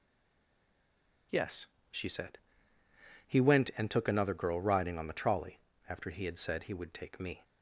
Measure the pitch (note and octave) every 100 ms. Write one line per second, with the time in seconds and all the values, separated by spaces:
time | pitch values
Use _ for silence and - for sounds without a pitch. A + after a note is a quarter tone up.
0 | _ _ _ _ _ _ _ _ _ _
1 | _ _ _ D#3+ - - - _ _ -
2 | G2 - F2 - _ _ _ _ _ _
3 | - - _ C3 C3 C#3+ B2+ - A2 A#2+
4 | A2 G#2 G2+ E2+ F2+ E2+ G2+ F#2+ F2 E2+
5 | D#2 - A#2 F#2+ D2+ - _ _ - F2+
6 | F#2+ E2+ F2+ F2 - E2 - F#2 E2+ -
7 | - - F2+ D#2+ _ _